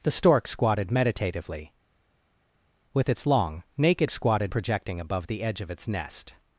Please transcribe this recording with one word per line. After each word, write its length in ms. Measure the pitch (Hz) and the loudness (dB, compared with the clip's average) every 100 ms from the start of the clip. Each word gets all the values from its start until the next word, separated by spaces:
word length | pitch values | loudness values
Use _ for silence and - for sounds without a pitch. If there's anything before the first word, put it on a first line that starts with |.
The 60 | - | 2
stork 380 | - 180 135 - | 4 6 4 2
squatted 420 | - 113 107 95 | 0 2 2 0
meditatively, 840 | 127 123 - 98 87 - 80 76 _ _ _ _ _ _ _ _ _ _ _ _ | 2 2 0 -4 -4 -8 -12 -12 _ _ _ _ _ _ _ _ _ _ _ _
with 140 | 135 131 | -2 0
its 180 | 120 | 0
long, 380 | 143 135 82 80 - - | 2 2 2 -4 -12 0
naked 340 | 151 180 156 | 2 2 0
squatted 420 | - 120 107 101 | 0 2 2 0
projecting 520 | 117 101 107 - 87 | -2 -2 -4 -4 -8
above 260 | 82 95 85 | -4 -4 -4
the 160 | 107 | -4
edge 160 | 113 98 | -4 -4
of 100 | 92 | -8
its 160 | 87 - | -6 -4
nest. 500 | 98 73 - - - _ | -4 -4 -8 -10 -18 _